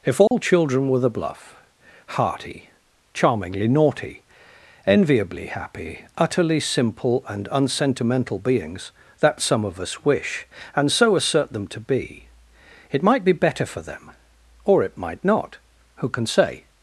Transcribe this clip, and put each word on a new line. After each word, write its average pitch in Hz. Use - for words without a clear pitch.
If 135
all 214
children 139
were 131
the 123
bluff, 82
hearty, -
charmingly 101
naughty, 143
enviably 147
happy, -
utterly 160
simple 123
and 101
unsentimental 127
beings 95
that 151
some 110
of 92
us -
wish, -
and 143
so 220
assert 143
them 104
to -
be, -
it 143
might 214
be 185
better 160
for -
them, 71
or 165
it -
might 85
not, -
who 131
can 113
say? -